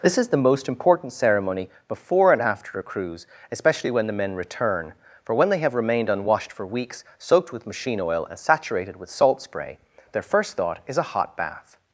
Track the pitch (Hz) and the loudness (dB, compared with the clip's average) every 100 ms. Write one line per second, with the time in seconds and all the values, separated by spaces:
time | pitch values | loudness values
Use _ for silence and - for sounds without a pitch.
0 | 180 180 240 147 127 135 - 123 180 170 | 2 2 0 2 4 2 -2 2 4 4
1 | 127 - 117 104 98 95 92 - _ 110 | 0 0 2 2 0 -4 -8 -14 _ -12
2 | - 180 190 135 117 98 - 98 - 107 | 0 4 6 6 2 -2 -6 -10 -6 -6
3 | 92 85 - - - - 160 - 135 120 | -6 -8 -16 -20 -12 2 2 2 0 0
4 | 107 101 98 92 87 - 117 92 80 - | 0 -2 -4 -4 -8 -2 -2 -2 -6 -14
5 | _ - - 113 185 190 151 120 113 117 | _ -18 -4 0 2 2 0 0 0 0
6 | 107 98 101 104 - - 95 120 123 - | 0 -2 0 0 -2 -12 -8 -6 -8 -14
7 | - _ - 175 175 117 - - 131 107 | -20 _ 2 2 4 -12 -12 -8 -4 -2
8 | 85 82 - 90 - 156 - 98 95 92 | -2 -2 -4 -8 0 0 0 -6 -6 -12
9 | 90 - 135 131 - - 69 - _ _ | -16 2 2 2 -6 -10 -10 -14 _ _
10 | _ 107 - 202 208 - 87 85 - 135 | _ -8 0 -2 0 -4 -4 -4 -4 -4
11 | 156 104 - - 80 - _ _ _ | -2 -4 -4 -4 -8 -8 _ _ _